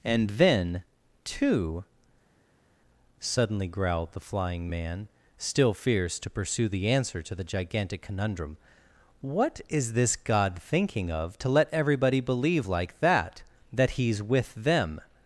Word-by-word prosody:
"And 115 Hz, -2 st, +2 dB
then, 95 Hz, -, +4 dB, 0.4 s
too," 85 Hz, +3 st, 0 dB, 1.3 s
suddenly 110 Hz, -6 st, 0 dB
growled 85 Hz, -2 st, -2 dB
the 95 Hz, -, -10 dB
flying 90 Hz, -3 st, -5 dB
man, 85 Hz, +4 st, -6 dB, 0.3 s
still 130 Hz, -6 st, +3 dB
fierce 95 Hz, -5 st, 0 dB
to 90 Hz, -, -8 dB
pursue 110 Hz, +2 st, -1 dB
the 100 Hz, 0 st, -2 dB
answer 125 Hz, -10 st, +1 dB
to 85 Hz, -, -9 dB
the 95 Hz, -, -7 dB
gigantic 95 Hz, +3 st, -4 dB
conundrum, 95 Hz, -7 st, -6 dB, 0.6 s
"what 225 Hz, -, -1 dB
is 135 Hz, -7 st, -1 dB
this 120 Hz, -1 st, +3 dB
God 100 Hz, -5 st, +1 dB
thinking 125 Hz, -, -1 dB
of 80 Hz, +5 st, -5 dB
to 130 Hz, -, -2 dB
let 150 Hz, +3 st, +4 dB
everybody 140 Hz, -4 st, +3 dB
believe 130 Hz, -, +1 dB
like 90 Hz, -2 st, -4 dB
that -, -, +3 dB, 0.3 s
that 130 Hz, 0 st, +2 dB
He's 110 Hz, -4 st, 0 dB
with 125 Hz, +3 st, 0 dB
them? 110 Hz, -, +1 dB
105 Hz, 135 wpm, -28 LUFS, 90-130 Hz, 1.3 s, then